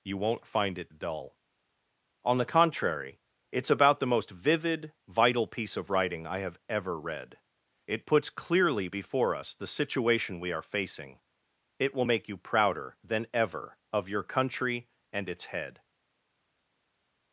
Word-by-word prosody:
You 100 0 -5
won't 110 +4 -1
find 95 -3 0
it 80 -3 -11
dull. - - -7 0.9
On 125 +1 +3
the 125 - +2
contrary 160 - +2 0.3
it's - - -1
about 145 0 +7
the 135 - 0
most 115 -4 +1
vivid, 155 - +1 0.2
vital 120 0 +5
piece 110 -4 -6
of - - -5
writing 90 -4 +1
I 95 +4 -4
have 90 -3 -6
ever 100 -6 -2
read. 75 - -8 0.5
It - - -4
puts 150 -1 +4
clearly 170 - +2
before 100 +2 0
us - - -8
the - - -10
situation 120 -9 +1
we 90 0 -3
are 80 - -3
facing. 95 +2 -5 0.6
It 135 +1 +1
will 125 - +2
make 120 -3 +2
you 100 -2 -8
prouder - - +1
than 110 +1 -2
ever 115 -6 -1 0.2
of 95 - -1
your 100 -2 -2
country 125 +1 -1 0.3
and 100 -2 -3
its 90 0 -7
head." - - -7
110 Hz, 150 wpm, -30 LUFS, 95-125 Hz, 0.9 s, about